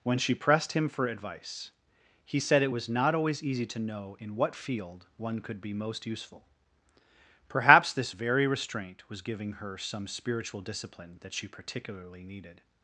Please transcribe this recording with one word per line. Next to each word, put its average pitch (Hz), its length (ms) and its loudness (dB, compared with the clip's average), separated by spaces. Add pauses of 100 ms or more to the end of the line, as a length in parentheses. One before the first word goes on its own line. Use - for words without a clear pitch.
When 123 140 2
she 127 160 2
pressed 151 380 4
him 156 180 0
for 131 180 -2
advice, 101 640 -10 (540)
he 143 140 0
said 139 240 6
it 135 100 2
was 120 180 -4
not 127 280 4
always 156 280 0
easy 131 220 0
to 113 140 -6
know 104 400 -6
in 107 160 -10
what 143 200 2
field 90 520 -6 (100)
one 113 220 -4
could 104 220 -8
be 104 120 -6
most 107 320 -6
useful; - 400 -8 (1040)
perhaps 135 440 8
this 127 200 -2
very 120 360 2
restraint 107 640 -4
was 101 120 -8
giving 104 320 -4
her 101 240 -8
some 101 300 -6
spiritual 113 540 -4
discipline 87 600 -10
that 95 120 -12
she - 140 -6
particularly 92 800 -10
needed. 92 360 -14 (240)